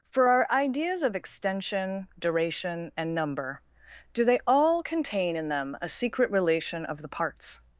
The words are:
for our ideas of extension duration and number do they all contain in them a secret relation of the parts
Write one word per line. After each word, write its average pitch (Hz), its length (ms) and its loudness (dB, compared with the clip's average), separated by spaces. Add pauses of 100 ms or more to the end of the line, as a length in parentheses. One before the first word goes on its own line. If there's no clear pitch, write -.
for 254 200 4
our 247 220 6
ideas 285 520 0
of 233 120 0
extension 190 920 -4 (100)
duration 170 800 -2
and 165 180 -2
number 143 460 -4 (540)
do 233 100 2
they 240 220 4
all 311 360 4
contain 208 560 -2
in 156 140 -4
them 139 320 -2
a 175 80 -6
secret 240 420 0
relation 165 560 0
of 151 160 -8
the 156 60 -12
parts - 520 -4 (200)